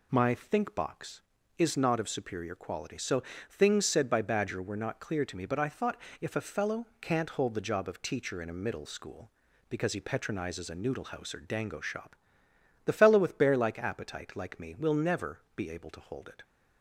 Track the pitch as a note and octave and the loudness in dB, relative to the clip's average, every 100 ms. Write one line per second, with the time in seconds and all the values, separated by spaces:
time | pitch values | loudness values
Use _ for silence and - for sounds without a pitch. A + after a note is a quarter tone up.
0 | _ B2+ A#2+ A#2+ - G#3 G3+ - D#2 - | _ 4 4 2 2 2 2 -2 -4 -6
1 | - - _ _ _ - E3 - C3 A#2 | -16 -18 _ _ _ 0 2 4 4 2
2 | G#2 - - F#2 E2 F2+ - E2 D#2+ - | 0 -6 -6 -8 -8 -10 -6 -6 -6 -10
3 | - C3+ - - - - G3+ G#3 G3 E3 | 0 0 -2 -16 -18 4 6 6 4 2
4 | B2+ A#2 G#2 A2 F#2+ F#2 F#2 G#2 A2 - | 4 2 4 2 2 -2 -4 -4 -4 -6
5 | - D#3 C3+ F#2 F#2+ C#3 D3 - A#3+ - | -4 -2 -2 -4 -4 -2 -2 -2 -4 -4
6 | - - D#3+ - - - G#3 A3 A#3 _ | -16 -8 -4 -4 -2 -2 0 -2 -6 _
7 | - D#3+ E3 - B2+ A2 G2+ G2+ F#2 - | 0 0 0 0 0 0 -2 -2 -2 -8
8 | - C3 - F#2 E2 F2 G#2+ D#2 D2+ - | -6 -6 -4 -8 -6 -4 -4 -4 -8 -12
9 | D#2 - - _ _ _ _ A#2+ A2+ G2+ | -12 -14 -18 _ _ _ _ -2 -2 -2
10 | - C3 - G2 F2+ F2 E2+ E2+ A#2 A#2 | -4 -4 -2 -4 -4 -6 -8 -4 -4 -4
11 | - - - - - A2 A2 - - - | -8 -12 -12 -12 -6 -4 -4 -6 -6 -8
12 | - - _ _ _ _ _ _ - - | -12 -20 _ _ _ _ _ _ -4 8
13 | A3 G#3+ E3+ - C#3+ C3+ A2+ G#2+ A2 F2+ | 10 10 4 4 6 6 2 0 -6 -4
14 | - D2+ D#2+ - F#2 - E2 E2+ D#3 D3+ | -10 -10 -10 -10 -10 -10 -12 -2 0 2
15 | D#3+ F3 D#2+ - _ - E2+ E2+ D#2+ - | 2 0 -4 -10 _ -8 -6 -6 -10 -16
16 | - C#2+ - - - _ _ _ | -12 -12 -12 -18 -20 _ _ _